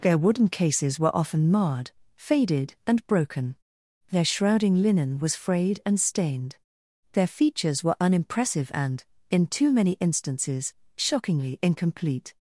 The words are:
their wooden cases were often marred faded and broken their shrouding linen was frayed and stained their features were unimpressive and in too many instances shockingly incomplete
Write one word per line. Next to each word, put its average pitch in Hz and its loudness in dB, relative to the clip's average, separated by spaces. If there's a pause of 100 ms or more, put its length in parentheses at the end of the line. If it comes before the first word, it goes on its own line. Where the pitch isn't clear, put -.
their 170 4
wooden 214 4
cases 147 0
were 160 2
often 160 2
marred 151 0 (240)
faded 175 0 (140)
and 233 2
broken 143 -2 (560)
their 180 2
shrouding 202 2
linen 156 0
was 156 -2
frayed 185 -2
and 202 0
stained 135 -4 (580)
their 185 2
features 175 -2
were 165 0
unimpressive 180 0
and 135 -4 (260)
in 180 2
too 285 0
many 202 2
instances 139 -4 (240)
shockingly 143 -2
incomplete 165 -2 (240)